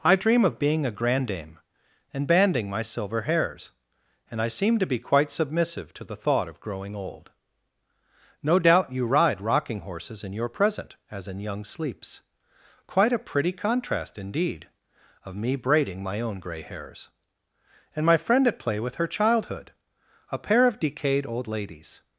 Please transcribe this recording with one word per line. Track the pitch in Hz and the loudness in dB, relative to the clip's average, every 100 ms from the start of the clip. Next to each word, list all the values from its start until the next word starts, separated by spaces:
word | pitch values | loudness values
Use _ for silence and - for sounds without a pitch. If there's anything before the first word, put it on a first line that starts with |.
I | 156 | 4
dream | 185 220 240 | 4 4 4
of | 196 117 | 2 2
being | 143 156 | 0 2
a | 139 | -2
grandame, | 98 120 131 120 90 78 80 _ _ _ _ _ | 0 0 0 0 -4 -8 -18 _ _ _ _ _
and | 139 | -6
banding | 139 175 202 143 101 | 2 4 4 2 -2
my | 98 | -4
silver | 113 - 101 113 | -4 -4 -4 -4
hairs, | 107 165 92 60 - _ _ _ _ _ _ | -2 -2 -2 -6 -18 _ _ _ _ _ _
and | 113 | -4
I | 113 | -2
seem | - 208 226 | 0 2 2
to | 165 | 0
be | 120 | -2
quite | - 139 147 | 2 2 2
submissive | - 139 165 170 - 78 | -2 -2 0 0 -4 -10
to | - | -12
the | 101 | -10
thought | 107 147 131 82 | -4 0 0 -2
of | 80 | -8
growing | 110 98 98 | -8 -6 -6
old; | 104 92 73 - _ _ _ _ _ _ _ _ _ _ _ | -6 -8 -10 -18 _ _ _ _ _ _ _ _ _ _ _
no | 147 180 | 2 4
doubt | 165 175 - | 6 6 4
you | 127 | -2
ride | 120 139 165 95 | 2 4 4 2
rocking | 104 131 - 107 | 0 0 0 -6
horses | 87 85 - 107 | -6 -8 -8 -8
in | 98 | -6
your | 101 117 | -4 -6
present | - 208 - - - _ | 0 0 0 -10 -18 _
as | 101 95 | -10 -8
in | 95 | -6
young | 104 101 104 | -6 -6 -8
sleeps, | - 156 - - - _ _ _ _ _ _ _ | -6 -6 -6 -10 -10 _ _ _ _ _ _ _
quite | - 226 | 2 4
a | 240 | 2
pretty | - 143 160 | 0 0 0
contrast | 185 208 247 - 95 80 - | 0 0 0 0 -2 -2 -8
indeed, | 98 127 175 80 - _ _ _ _ _ 98 | -6 -2 -2 -4 -14 _ _ _ _ _ -10
of | 95 | -4
me | 117 135 | -2 0
braiding | 123 156 120 92 | 2 2 2 -4
my | 98 104 | -4 -4
own | 117 98 | -4 -6
gray | 87 80 | -8 -8
hairs, | 78 87 71 - - _ _ _ _ _ _ _ _ | -8 -10 -12 -16 -20 _ _ _ _ _ _ _ _
and | - 160 | 0 4
my | 165 | 4
friend | - 247 254 | 4 4 4
at | - | 0
play | - 107 | -4 -2
with | 120 - | -4 -4
her | 170 | -4
childhood, | - 214 233 - 85 - _ _ _ _ _ _ | 0 2 2 -2 -10 -10 _ _ _ _ _ _
a | 135 | -8
pair | - 226 254 | 2 4 4
of | 233 | 2
decayed | 151 139 139 139 139 | -4 -2 0 0 0
old | 117 110 | -6 -4
ladies | 110 98 80 - - _ | -4 -4 -10 -14 -16 _